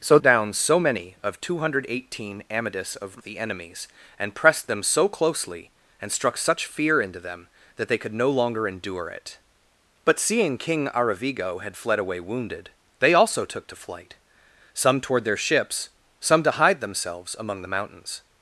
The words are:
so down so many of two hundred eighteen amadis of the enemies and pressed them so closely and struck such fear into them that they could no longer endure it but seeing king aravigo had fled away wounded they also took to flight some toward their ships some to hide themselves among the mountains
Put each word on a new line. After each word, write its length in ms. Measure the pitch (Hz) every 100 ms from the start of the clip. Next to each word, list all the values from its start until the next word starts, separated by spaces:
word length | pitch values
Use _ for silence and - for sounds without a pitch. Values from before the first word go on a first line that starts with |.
so 140 | - 151
down 300 | 135 120 104
so 260 | 101 - 165
many 380 | 165 110 87 -
of 200 | 101 -
two 180 | - 170
hundred 260 | 156 139 131
eighteen 560 | 123 - - 104 101 -
amadis 460 | 110 113 95 95
of 260 | 107 101 104
the 140 | 110 107
enemies 500 | 110 95 85 - - - - -
and 140 | 101
pressed 340 | - 160 - -
them 140 | 104
so 260 | 95 - 196
closely 640 | - 165 156 - 87 - _ _ _
and 120 | 101
struck 240 | - 127 -
such 300 | - 165 -
fear 340 | - 151 156
into 180 | 98 90
them 300 | 87 87 87 _ _ -
that 100 | 110
they 80 | 113
could 160 | 113
no 180 | 107 131
longer 380 | 135 120 110 107
endure 400 | 92 101 92 82
it 300 | - - - _ _ _ _ _ _
but 160 | - 160
seeing 380 | - 226 180 123
king 320 | - 160 139
aravigo 720 | 120 120 95 127 131 92 90
had 160 | 101 90
fled 200 | 117 107
away 220 | 92 90
wounded 520 | 90 123 110 85 92 _ _ _
they 140 | 143
also 320 | 175 220 - 101
took 200 | - -
to 80 | -
flight 420 | - 87 87 - _ _ _ _ _
some 260 | - 131 135
toward 240 | - 127
their 160 | 110 101
ships 480 | - 147 107 - - _ _ _
some 220 | - 160
to 180 | 151 123
hide 220 | 160 175
themselves 520 | 104 95 90 87 92 -
among 220 | 110 98
the 120 | 90
mountains 500 | 95 104 90 - - _ _